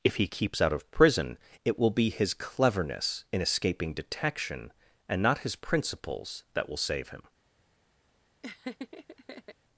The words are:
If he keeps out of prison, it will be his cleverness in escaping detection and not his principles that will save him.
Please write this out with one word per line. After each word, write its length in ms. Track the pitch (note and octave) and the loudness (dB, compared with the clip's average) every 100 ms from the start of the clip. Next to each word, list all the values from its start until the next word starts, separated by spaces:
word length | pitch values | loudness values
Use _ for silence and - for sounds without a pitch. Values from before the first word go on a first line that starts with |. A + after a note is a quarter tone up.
If 120 | - | 0
he 120 | - G2 | 2 -2
keeps 360 | - G#2 - | 0 -2 2
out 120 | D#2+ | 2
of 160 | D2 - | 2 -6
prison, 460 | - D#3 G2 C2 B1 - - B2 | 6 8 8 -4 -8 -18 -4 -2
it 120 | G#2+ | 4
will 120 | A2+ | 2
be 200 | G#2 A2+ | 4 2
his 240 | - G2+ | 2 -2
cleverness 920 | - - - B2+ G2 D#2 G#1+ - - - | 0 -8 2 2 2 -2 -4 -6 -6 -4
in 80 | F#2+ | -2
escaping 520 | E2+ - G2 F2 E2 | 0 0 0 0 -4
detection 800 | D#2 - - D#3 - - C2 A#1 _ _ _ - | -4 -8 -4 -4 -4 -8 -8 -12 _ _ _ -4
and 120 | F#2+ | 2
not 180 | G#2+ C#3 | 2 2
his 180 | A#2+ - | -4 -8
principles 880 | - E3 - - - G#1+ - - _ | 0 0 0 -8 -8 -8 -8 -14 _
that 160 | - - | -6 -4
will 80 | D2 | -6
save 320 | - C#2+ C2+ | -4 -4 -6
him. 180 | - - _ _ _ _ _ _ _ _ _ _ _ B3 - - A3 B3 F4 - - - - - - _ | -14 -18 _ _ _ _ _ _ _ _ _ _ _ -16 -12 -12 -10 -14 -14 -20 -20 -18 -18 -18 -20 _